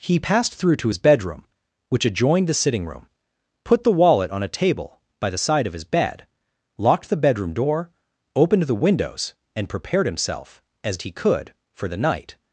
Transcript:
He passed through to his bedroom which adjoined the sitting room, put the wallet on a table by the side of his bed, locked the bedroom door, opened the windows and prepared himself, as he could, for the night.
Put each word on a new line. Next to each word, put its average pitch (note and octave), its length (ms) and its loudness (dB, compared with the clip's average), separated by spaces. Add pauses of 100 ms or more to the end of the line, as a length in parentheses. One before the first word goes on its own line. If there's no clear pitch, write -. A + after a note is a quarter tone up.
He F3 160 2
passed A3 360 -2
through E3+ 220 0
to A#2 120 -2
his G#2 100 0
bedroom G#2 480 2 (440)
which C3 160 0
adjoined C3 420 2
the D#3 80 0
sitting A2+ 300 0
room, C2+ 240 -14 (560)
put A#3 180 2
the G3 160 2
wallet A#2 320 4
on G2 120 -4
a F#2+ 120 -6
table D#3+ 460 -4 (180)
by G#2 100 -2
the F#2 100 -4
side D3+ 280 0
of E2+ 60 -4
his E2 120 -10
bed, - 420 -4 (500)
locked A#2+ 320 2
the D#3 160 -2
bedroom G2+ 280 0
door, D3+ 380 -2 (440)
opened E3+ 280 4
the B2 200 -2
windows A2+ 520 -2 (220)
and G#2 140 -6
prepared E3+ 360 -2
himself, - 560 -8 (220)
as G2 160 -4
he F#2+ 100 -10
could, F#2+ 420 -2 (200)
for - 140 -8
the F2 100 -6
night. A#2 380 -4 (160)